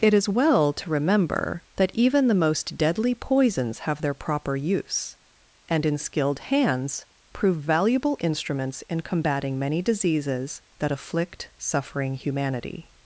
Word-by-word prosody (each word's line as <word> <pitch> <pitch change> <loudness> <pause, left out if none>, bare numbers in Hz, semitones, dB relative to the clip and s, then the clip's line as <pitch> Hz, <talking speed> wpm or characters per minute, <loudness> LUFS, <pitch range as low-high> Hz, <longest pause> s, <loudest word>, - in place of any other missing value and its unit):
It 215 -1 +7
is 205 0 +4
well 210 - +4
to 175 - -7
remember 170 +3 +1
that 190 -1 +2
even 255 +3 +4
the 230 - +5
most 160 -5 +1
deadly 195 +11 +2
poisons 235 - +1
have 150 -1 -3
their 145 -1 -1
proper 150 -3 -3
use, 160 +8 -2 0.5
and 160 -2 +1
in 150 -1 +1
skilled 145 -2 -1
hands 140 - 0 0.3
prove 190 -4 +2
valuable 215 - +2
instruments 140 -5 -2
in 165 -1 -2
combating 140 -6 -1
many 150 +6 -1
diseases 155 - -1 0.2
that 150 0 -1
afflict 170 +5 -4
suffering 140 -2 -2
humanity. 140 +4 -4
155 Hz, 140 wpm, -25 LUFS, 140-200 Hz, 0.5 s, It